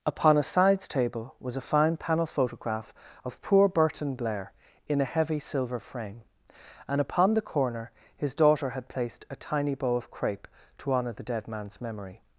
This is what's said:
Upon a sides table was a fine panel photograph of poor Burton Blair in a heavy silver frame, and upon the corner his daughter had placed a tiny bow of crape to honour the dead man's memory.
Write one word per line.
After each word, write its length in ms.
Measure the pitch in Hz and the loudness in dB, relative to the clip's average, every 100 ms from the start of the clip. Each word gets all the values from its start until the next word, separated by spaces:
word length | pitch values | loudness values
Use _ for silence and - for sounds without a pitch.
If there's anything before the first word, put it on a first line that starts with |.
Upon 320 | - - 156 | -4 4 6
a 60 | 151 | 6
sides 460 | 143 - 190 196 - | 4 4 4 4 0
table 480 | 139 120 120 117 - | 0 -2 -4 -10 -10
was 160 | 127 | -8
a 60 | 127 | -8
fine 340 | - 151 160 | 0 2 2
panel 300 | 165 - 165 | 0 -2 -2
photograph 680 | 165 - 127 120 117 110 110 - - - | 0 0 -2 -2 -6 -6 -8 -20 -20 -12
of 200 | 127 - | -12 -12
poor 260 | - 196 196 | 2 4 4
Burton 480 | 175 156 - 147 123 | 4 2 0 -6 -4
Blair 380 | 117 104 92 _ _ _ - | -4 -4 -8 _ _ _ -2
in 140 | 143 | 0
a 20 | |
heavy 360 | 135 165 156 156 | 0 0 0 -2
silver 380 | - 139 123 120 | -2 -2 -2 -6
frame, 440 | - 123 107 113 - _ _ - - - - | -8 -10 -8 -10 -20 _ _ -20 -20 -20 -4
and 140 | 139 | -2
upon 320 | 135 - 196 | 0 2 4
the 80 | 220 | 2
corner 500 | - 147 127 117 117 _ - _ | 0 0 0 -2 -10 _ -20 _
his 180 | 143 | -4
daughter 360 | - 151 151 135 | 4 6 6 0
had 180 | 127 - | -6 -6
placed 380 | - 120 - - | -4 -4 -6 -12
a 60 | 139 | -12
tiny 380 | - 147 143 | -4 -2 0
bow 220 | 135 127 123 | -2 0 -2
of 140 | - | -4
crape 380 | - 120 101 - - - - | -4 -2 -4 -12 -20 -20 -10
to 160 | 143 | -2
honour 180 | 131 123 | 0 -2
the 100 | 113 | -8
dead 260 | 120 117 107 | -6 -6 -4
man's 340 | 110 104 - | -8 -8 -8
memory. 400 | 120 107 95 104 _ | -8 -6 -10 -12 _